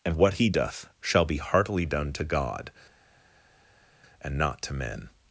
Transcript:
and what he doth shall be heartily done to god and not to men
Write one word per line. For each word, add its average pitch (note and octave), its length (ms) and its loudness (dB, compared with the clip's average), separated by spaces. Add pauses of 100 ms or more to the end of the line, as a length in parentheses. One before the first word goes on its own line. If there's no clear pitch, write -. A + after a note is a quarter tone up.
and E2 120 0
what F#2+ 180 6
he A2+ 140 4
doth D2+ 400 -2 (100)
shall - 260 4
be D#2 120 -2
heartily F#2+ 480 2
done D2 280 -2
to D#2+ 100 -4
god C#2+ 480 -4 (1500)
and C#2 160 -6
not C#2+ 260 0
to - 100 -8
men A1 360 -8 (220)